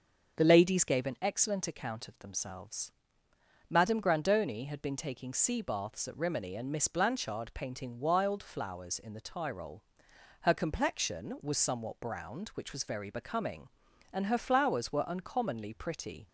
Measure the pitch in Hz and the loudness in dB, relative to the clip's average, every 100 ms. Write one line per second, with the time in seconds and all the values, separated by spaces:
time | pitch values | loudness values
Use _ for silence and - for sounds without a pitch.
0 | _ _ _ - 156 170 175 185 - 131 | _ _ _ 4 10 10 10 4 4 2
1 | 135 127 202 - - 196 180 - 123 110 | 2 -2 -2 0 0 0 -4 -6 -6 -6
2 | - - 98 95 98 92 104 - - _ | -10 -14 -10 -8 -8 -10 -10 -10 -10 _
3 | _ _ _ _ _ _ _ 165 180 226 | _ _ _ _ _ _ _ 4 6 4
4 | 190 156 160 214 180 107 139 147 139 139 | 4 4 6 4 4 -2 -6 -6 -4 -4
5 | 139 127 127 127 - 240 185 104 104 - | -6 -6 -6 -2 0 0 -2 -4 -4 -8
6 | - 131 175 143 92 98 131 151 - 165 | -10 -4 -2 -2 -4 -6 -4 -2 -2 0
7 | 208 254 - 107 117 - 127 127 127 117 | 0 0 -4 -6 -8 -8 -8 -8 -10 -4
8 | 147 180 196 202 - 143 101 90 90 - | 2 2 2 -2 -8 -8 -6 -6 -8 -8
9 | 113 107 - 180 156 95 78 82 _ _ | -8 -12 -10 -6 -6 -6 -10 -12 _ _
10 | _ - - - - 165 165 170 294 - | _ -20 -20 0 2 2 0 0 -2 0
11 | - 82 113 277 143 147 - 123 110 - | -6 -6 -8 -8 -4 0 0 0 -6 -6
12 | 120 95 82 120 220 - - 139 - 110 | -6 -6 -8 -10 -8 -10 -10 -10 -6 -6
13 | 101 120 - 226 151 80 65 _ _ _ | -4 -8 -4 -4 -4 -8 -16 _ _ _
14 | - 190 196 233 - 254 285 135 - 143 | -8 -4 0 -2 2 4 4 0 0 -2
15 | - 180 - 254 220 117 107 110 - 165 | -2 -6 -4 -2 -2 -4 -8 -6 -6 -6
16 | 104 87 - | -8 -12 -14